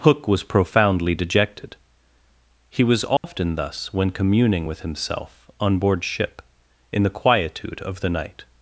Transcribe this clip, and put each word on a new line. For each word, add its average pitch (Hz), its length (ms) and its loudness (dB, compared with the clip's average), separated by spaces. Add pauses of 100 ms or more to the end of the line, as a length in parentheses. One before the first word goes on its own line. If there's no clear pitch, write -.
Hook 147 260 4
was 101 140 2
profoundly 95 720 2
dejected. 90 640 -2 (920)
He - 140 0
was 117 200 2
often 87 520 -2
thus - 360 -8
when 95 200 0
communing 98 580 2
with 78 140 -8
himself - 680 -10 (100)
on 98 200 2
board 95 240 2
ship - 400 -6 (480)
in 101 100 0
the 101 80 2
quietude - 720 -2
of 95 200 -8
the 90 80 -2
night. 80 340 -6 (180)